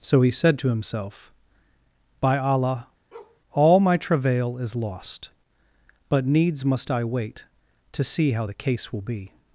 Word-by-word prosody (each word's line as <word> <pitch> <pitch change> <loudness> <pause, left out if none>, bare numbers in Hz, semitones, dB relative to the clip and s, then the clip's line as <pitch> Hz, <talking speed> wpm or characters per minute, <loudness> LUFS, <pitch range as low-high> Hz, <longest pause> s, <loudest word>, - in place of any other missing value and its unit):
So 140 -3 +4
he 125 0 +5
said 150 +4 +4
to 135 - 0
himself, 110 -3 -5 0.9
"By 135 +1 +2
Allah, 130 -2 -1 0.6
all 165 +6 +6
my 180 -2 +4
travail 125 -7 0
is 120 -2 -7
lost! 105 -6 -8 0.8
But 135 -3 +1
needs 155 0 +2
must 135 0 -1
I 120 -2 -1
wait 115 -2 -6 0.5
to 140 - -2
see 145 +2 +2
how 115 -2 -3
the 100 - -9
case 130 -1 -4
will 105 - -6
be." 100 -3 -10
130 Hz, 150 wpm, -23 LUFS, 115-140 Hz, 0.9 s, all